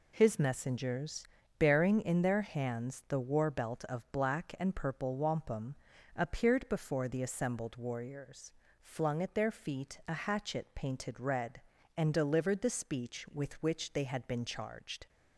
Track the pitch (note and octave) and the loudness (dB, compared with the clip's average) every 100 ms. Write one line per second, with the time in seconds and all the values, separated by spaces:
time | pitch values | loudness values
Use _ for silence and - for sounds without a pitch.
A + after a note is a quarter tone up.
0 | _ - A3 - C#3 B2+ C3+ B2 B2+ B2 | _ 6 6 6 0 0 -4 -2 -2 -2
1 | D#3 - - _ _ _ D3+ D3 F3+ G#3+ | -6 -8 -14 _ _ _ 6 8 6 4
2 | - E3+ F3+ G#3 G3+ D3+ C3 A#2 B2 - | 4 4 4 4 0 -2 -2 -2 -4 -6
3 | _ C#3 B2 D3 D#3 C3+ A2+ B2 - B2 | _ -2 2 2 2 0 -4 -4 -6 -8
4 | - C#3 C3+ D3 - - F#3 - C#3 - | -4 0 0 0 -6 -2 -2 0 -2 -2
5 | C3 C3 D#3 D#3+ - A2 A2+ D3 _ - | -4 0 0 0 -2 -6 -6 -12 _ -20
6 | - - E3+ - A#3 B3+ - G3 - C3+ | -14 -4 -4 2 4 4 0 -6 -2 -2
7 | B2+ B2+ B2+ - C3 A#2 A2+ B2 B2 A#2+ | -2 -2 -4 -2 -2 -2 -6 -6 -6 -4
8 | B2 C#3 C3 - - - _ _ - - | -6 -12 -16 -18 -20 -20 _ _ -14 0
9 | D#3 D3+ F#3 - A3 - - C3+ C#3 - | 2 2 0 2 0 0 -6 -4 -6 -10
10 | - D#3+ - G#3 - B2+ - - C#3 C3 | -8 -6 -2 -2 -2 -6 -6 -6 -4 -4
11 | - A#2+ B2+ B2+ A#2+ - - _ _ - | -6 -4 -2 0 -2 -10 -20 _ _ 0
12 | D#3 D#3+ D3 D#3+ E3+ G3+ B3 - - C3+ | 2 4 4 4 2 0 0 -2 -4 -4
13 | A#2+ - - D3 C#3 - D#3+ E3 - C#3+ | -4 -10 -10 -4 -4 0 0 0 -4 -4
14 | C3 C3 - A#2+ A#2 - A2 A#2 - - | -2 -4 -4 -4 -4 -6 -8 -12 -14 -14
15 | - _ _ | -14 _ _